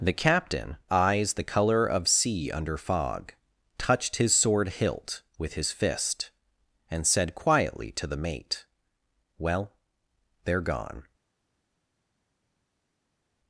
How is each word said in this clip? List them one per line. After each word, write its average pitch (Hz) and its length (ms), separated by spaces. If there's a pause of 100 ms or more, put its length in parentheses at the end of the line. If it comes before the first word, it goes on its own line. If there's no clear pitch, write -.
The 92 100
captain, - 640 (140)
eyes 98 440
the - 80
color 110 420
of 90 240
sea 90 460
under 78 240
fog, 67 560 (440)
touched - 380
his 117 180
sword 104 360
hilt - 540 (160)
with 78 160
his 78 180
fist - 580 (580)
and 82 160
said 87 300
quietly - 560
to - 160
the 71 100
mate, 76 480 (720)
"Well, 90 340 (720)
they're 87 160
gone. 73 480 (2500)